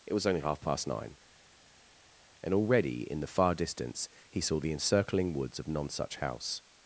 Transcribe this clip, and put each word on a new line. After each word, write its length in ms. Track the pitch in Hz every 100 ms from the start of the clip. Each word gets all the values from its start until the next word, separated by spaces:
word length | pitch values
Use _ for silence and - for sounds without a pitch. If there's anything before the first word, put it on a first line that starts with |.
It 80 | -
was 120 | 104
only 160 | 101 87
half 180 | 73 76
past 280 | 80 69 71
nine, 300 | 57 55 - - - - - - - - - - - - -
and 100 | -
already 560 | 95 107 123 73 60 -
in 100 | 76
the 80 | 73
far 260 | - 90
distance 540 | 85 85 - 62 - - - -
he 120 | 95
saw 180 | - 80
the 120 | 73
encircling 640 | 80 - 101 98 95 92
woods 260 | 73 64 -
of 80 | 76
Nonsuch 480 | 78 73 - -
House. 460 | - 69 60 - - - -